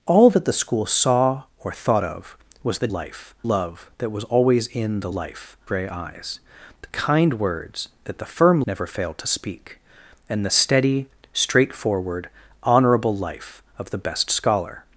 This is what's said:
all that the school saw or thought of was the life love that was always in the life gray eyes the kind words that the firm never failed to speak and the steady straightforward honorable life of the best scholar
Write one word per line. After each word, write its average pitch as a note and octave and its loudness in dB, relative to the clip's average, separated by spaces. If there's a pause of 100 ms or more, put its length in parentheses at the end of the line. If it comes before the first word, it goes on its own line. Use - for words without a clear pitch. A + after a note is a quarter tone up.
all G#3 8
that F#3 0
the B2 0
school A2 -2
saw C3 0 (160)
or F#2+ -8
thought G#2+ 0
of E2+ -10 (280)
was A2+ -4
the B2 -2
life - -10
love F#2 -4
that A2+ -6
was G#2+ -6
always B2 2
in A2 -4
the F#2 -4
life - -10
gray F#2+ -4
eyes F2 -12 (420)
the - -18
kind D#3 0
words F#2+ -6 (160)
that - -10
the - -10
firm E3+ 4
never F#2 -6
failed E2+ -6
to - -12
speak - -8 (500)
and G#2 -4
the F#2+ -4
steady C3+ 2 (260)
straightforward F#2 0 (340)
honorable A#2+ 4
life - -10 (160)
of - -10
the G#2+ -6
best - -6
scholar - -2 (140)